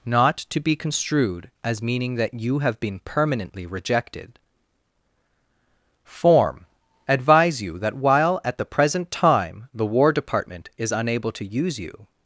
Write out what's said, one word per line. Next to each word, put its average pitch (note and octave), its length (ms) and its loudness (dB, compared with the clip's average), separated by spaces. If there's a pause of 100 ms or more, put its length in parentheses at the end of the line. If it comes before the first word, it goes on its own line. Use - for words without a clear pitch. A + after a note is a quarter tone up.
Not A#2+ 320 4
to - 220 -6
be D#3+ 160 0
construed C3+ 760 -2 (120)
as A#2 200 -4
meaning B2 320 -2
that A#2 180 -2
you A#2+ 260 -2
have C3+ 200 0
been G2+ 200 -4
permanently A#2 640 -4
rejected... F#2+ 720 -4 (1600)
Form... A#2+ 640 2 (420)
Advise D3 540 4
you F2 180 -8
that G#2+ 160 -4
while C#3 480 2
at B2 140 -4
the - 80 -4
present D#3+ 460 0
time G#2+ 640 0
the A2 120 -2
War B2+ 280 4
Department G2 640 -4
is A2 140 -4
unable A2+ 420 -2
to - 120 -10
use B2+ 320 -4
you...." G2+ 300 -12 (180)